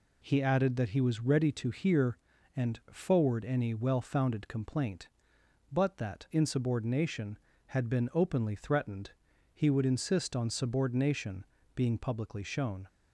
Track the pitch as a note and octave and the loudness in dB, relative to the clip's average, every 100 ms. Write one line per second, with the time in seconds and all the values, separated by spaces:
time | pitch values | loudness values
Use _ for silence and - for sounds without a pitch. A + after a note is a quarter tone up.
0 | _ _ - C#3 C3+ C3+ C3 B2 A#2 C3 | _ _ 0 2 4 4 2 2 0 2
1 | B2 A2 A#2+ D3+ D#3 - B2 - F#3+ D#3+ | 2 2 2 4 4 0 -4 -2 2 4
2 | B2 - _ _ _ - A#2+ A2+ - - | 2 -2 _ _ _ -4 -2 -4 -12 -16
3 | - F#3 C#3+ A#2 G#2+ B2+ A#2 A2 B2+ C3 | 2 4 4 2 0 0 0 0 0 0
4 | - C#3+ C3 A2 - A#2 G#2+ D#3 B2+ F#2 | 0 0 0 -2 -6 -8 -4 -2 -4 -6
5 | - _ _ _ _ _ _ D3 F#3+ - | -18 _ _ _ _ _ _ -2 -2 -2
6 | A2 - - D#3 D#3 C#3 B2 A#2+ A2+ B2+ | -8 -8 -4 0 2 0 0 -2 0 0
7 | E3 - G#2 G#2 _ _ _ C3+ A#2 B2 | -2 -4 -8 -10 _ _ _ -4 0 0
8 | A#2+ E3 F#3 C3+ A2 G#2 - D3 - G2 | 0 0 0 0 -2 -4 -2 -2 -2 -10
9 | G2+ _ _ _ _ _ D3+ C#3 C3+ C3 | -12 _ _ _ _ _ 2 4 2 0
10 | - F#3 - B2+ A#2 - B2+ B2+ C3 B2 | 0 -2 0 -2 -2 -2 -2 0 0 2
11 | C#3 C#3 G#2+ F#2+ - _ _ - B2 A2+ | 2 0 -4 -10 -14 _ _ -2 0 0
12 | - A2+ G#2+ G#2 G#2 - B2+ F#2+ G2 _ | -2 -6 -6 -8 -6 -4 -4 -6 -12 _
13 | _ | _